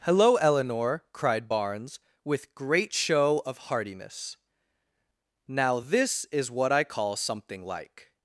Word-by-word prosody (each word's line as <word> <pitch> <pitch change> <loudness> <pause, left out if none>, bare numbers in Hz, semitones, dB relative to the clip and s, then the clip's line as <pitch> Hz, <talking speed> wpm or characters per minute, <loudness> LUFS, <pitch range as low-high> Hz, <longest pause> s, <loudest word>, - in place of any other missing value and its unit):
"Hello, 205 +8 +7
Eleanor!" 130 -2 +1
cried 115 -7 -1
Barnes, 110 +4 -4 0.2
with 145 -1 -4
great 160 +9 +1
show 150 -2 +3
of 130 0 -10
heartiness." 100 -4 -6 1.1
Now 130 -2 +1
this 235 - +1
is 140 -4 -3
what 130 +2 0
I 145 +1 +5
call 105 -8 -4
something 100 -4 -5
like. 95 - -12
130 Hz, 125 wpm, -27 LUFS, 115-150 Hz, 1.1 s, Hello